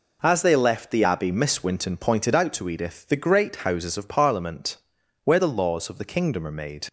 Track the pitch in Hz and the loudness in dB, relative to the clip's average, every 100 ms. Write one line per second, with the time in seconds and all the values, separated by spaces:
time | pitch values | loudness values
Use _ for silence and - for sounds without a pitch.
0 | _ _ 156 170 185 143 123 113 - 117 | _ _ 2 4 4 4 4 0 -2 2
1 | 98 92 92 92 143 - 92 90 95 87 | 4 4 0 0 0 0 -2 -2 -4 -4
2 | - 113 120 147 180 - 90 82 85 - | 0 0 2 2 0 -4 -6 -6 -8 -10
3 | _ 143 165 196 208 - 95 87 85 104 | _ -2 2 2 2 -4 -2 -2 -4 -8
4 | 101 - 147 104 85 80 - - _ _ | -4 2 2 2 -4 -8 -10 -12 _ _
5 | _ _ - 175 180 110 90 82 - 92 | _ _ 2 2 2 2 0 0 -6 -10
6 | 104 175 175 98 80 76 73 73 - | -6 -2 -2 -2 -6 -8 -10 -10 -12